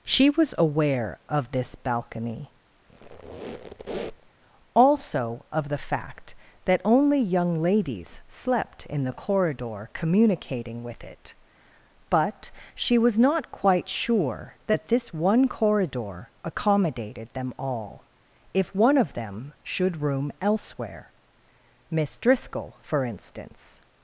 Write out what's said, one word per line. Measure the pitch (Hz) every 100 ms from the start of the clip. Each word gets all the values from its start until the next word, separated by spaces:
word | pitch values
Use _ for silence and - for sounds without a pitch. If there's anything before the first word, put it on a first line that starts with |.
She | - - 277
was | 285 320 -
aware | 165 147 151 131 107 - -
of | 147 120
this | 165 -
balcony, | - 127 120 - 117 117 113 143 _ _ _ _ - - - - - - - - - - 370 - - _ _ _ _ _
also | 220 269 294 - 143 117 117 -
of | 156 143
the | 143
fact | - 127 - - - - - -
that | - -
only | 208 247 285 285
young | 208 180 175 165
ladies | 170 214 156 101 82 - -
slept | - - 247 - - -
in | 143
the | 131
corridor | - - 196 175 131 120 104 107
communicating | - 160 190 226 180 - 127 117 117
with | 120 117
it. | - - - - _ _ _ _ _ _ _
But | 170 165 - - - -
she | - - 240
was | 233 208
not | 262 320 -
quite | - 202 180 -
sure | - - 233 139 82 113 - -
that | 214 -
this | 247 -
one | 156 175 233 262
corridor | - 214 208 175 127 104 87 - _
accommodated | - - 208 202 180 131 107 110 113
them | 131 127 -
all. | 135 123 104 65 _ _ _ _ _
If | 190 185
one | 185 233 294
of | 170
them | - 107 98 143 -
should | - - 185 165
room | 147 135 143 -
elsewhere! | 202 214 - - 104 92 - _ _ _ _ _ _ _ _
(Miss | 160 147 -
Driscoll, | 233 262 - 120 85 -
for | - 151
instance). | 123 101 - - 82 - - - _ _